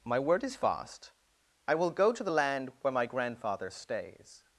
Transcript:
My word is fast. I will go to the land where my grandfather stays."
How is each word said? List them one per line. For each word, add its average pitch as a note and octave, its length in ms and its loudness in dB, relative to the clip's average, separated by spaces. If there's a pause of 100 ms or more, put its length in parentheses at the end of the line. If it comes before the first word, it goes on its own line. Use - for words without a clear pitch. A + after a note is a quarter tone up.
My A#2+ 160 0
word D#3 240 2
is C4+ 120 -6
fast. - 600 -4 (540)
I D3 80 4
will E3 160 2
go G3+ 220 4
to A#3 100 -8
the F#3+ 80 -2
land C#3 420 0 (100)
where C3+ 100 2
my B2+ 140 2
grandfather A#2 640 -4
stays." - 760 -10 (140)